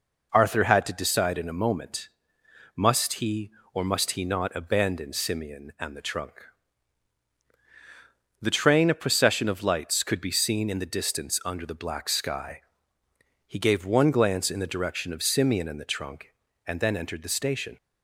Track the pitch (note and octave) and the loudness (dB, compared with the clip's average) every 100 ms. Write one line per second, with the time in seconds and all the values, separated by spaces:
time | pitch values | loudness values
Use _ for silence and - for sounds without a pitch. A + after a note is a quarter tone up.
0 | _ _ _ A2+ A2 A2+ G#2 G2+ - F2+ | _ _ _ 4 4 4 6 6 4 -4
1 | F#2+ - F2+ F2 E2+ E2+ A2+ F2+ C#2 - | -2 2 0 -2 -4 -2 0 -2 -6 -12
2 | - _ _ _ _ - - - G#2 B2+ | -14 _ _ _ _ -20 -16 2 4 4
3 | - - A#2 G#2+ G#2 _ _ F#2+ F#2 F#2+ | -2 -2 -4 -4 -8 _ _ -4 0 0
4 | - - F2+ F#2+ F#2 - E2+ G#2 G2 F2 | 0 -2 -2 -2 -2 -4 0 2 2 -2
5 | C#2+ - - E2+ D2+ C#2+ C#2+ - D#2+ C#2+ | -6 -6 -4 -4 -6 -14 -16 -10 -10 -8
6 | - - C#2 - - _ _ _ _ _ | -8 -8 -8 -14 -20 _ _ _ _ _
7 | _ _ _ _ _ _ _ - - - | _ _ _ _ _ _ _ -20 -20 -20
8 | - _ _ _ G#2+ - D3 D3+ E3 D#3 | -20 _ _ _ -2 4 6 6 6 2
9 | - - A#2+ - A2 F#2 G2+ E2+ D2+ - | 0 4 4 4 -2 0 0 0 0 -4
10 | - G2 F#2 - - G#2+ G#2+ F#2+ F2 G2 | -2 -2 -2 -2 0 0 -2 -2 -4 -4
11 | - - C#2+ - F2+ F2+ E2 D#2+ E2+ D2+ | -4 -6 -4 -6 -4 -6 -8 -8 -6 -6
12 | - - - C#2 C2+ - _ _ _ _ | -4 -4 -2 -6 -8 -16 _ _ _ _
13 | _ _ _ _ _ G2 A2 G2+ F#2+ A#2 | _ _ _ _ _ 0 2 2 2 4
14 | D3 B2+ G#2+ F#2+ - G2 F#2 F2+ F2+ - | 4 4 4 2 -2 -4 -4 -4 -4 -4
15 | F2+ D#2+ - - C3+ G#2+ D#2+ D2+ C#2+ - | -8 -4 -2 2 2 2 -2 -8 -8 -8
16 | C#2 C#2+ - _ _ _ - E2+ A2 G2+ | -8 -12 -20 _ _ _ -8 -2 0 0
17 | E2 E2+ F2+ - C#3 C3+ - - _ _ | -6 -8 -6 -4 -2 -4 -8 -14 _ _